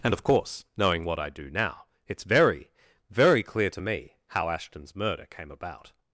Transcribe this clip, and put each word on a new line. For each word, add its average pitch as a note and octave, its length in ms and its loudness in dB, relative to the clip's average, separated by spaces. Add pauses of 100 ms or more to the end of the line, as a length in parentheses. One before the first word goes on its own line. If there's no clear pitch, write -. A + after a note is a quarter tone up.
And A#2 100 2
of - 100 -4
course, - 420 0 (120)
knowing F2 280 2
what E2 140 -2
I D2 100 -6
do C#2+ 220 -14
now, F#2+ 340 -4 (220)
it's - 160 -10
very A#2 460 4 (420)
very B2+ 320 6
clear G#2 260 0
to - 120 -8
me F#2 340 -6 (140)
how E2 220 -2
Ashton's D#2 460 -10
murder G2 300 -4
came D2+ 260 -18
about. - 400 -14 (220)